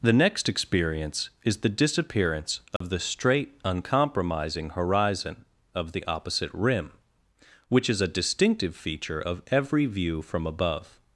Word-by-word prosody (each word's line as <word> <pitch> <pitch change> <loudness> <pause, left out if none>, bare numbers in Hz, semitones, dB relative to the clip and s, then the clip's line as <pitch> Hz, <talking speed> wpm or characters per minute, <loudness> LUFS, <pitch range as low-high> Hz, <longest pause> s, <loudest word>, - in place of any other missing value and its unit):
The 115 -1 +6
next 195 - +5
experience 80 -5 0
is 110 -3 +1
the 115 - +1
disappearance 105 - +1
of 90 0 -5
the 90 - -1
straight 135 +9 +1
uncompromising 90 - 0
horizon 95 +2 0 0.3
of 85 -3 -4
the - - -5
opposite - - -2
rim, - - 0 0.8
which 125 +1 +5
is 115 -5 +2
a 95 - +3
distinctive 185 - +2
feature 80 0 -5
of 85 0 -5
every 140 +2 +3
view 85 - -2
from 80 +1 -4
above. 80 0 -3
95 Hz, 135 wpm, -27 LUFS, 80-125 Hz, 0.8 s, The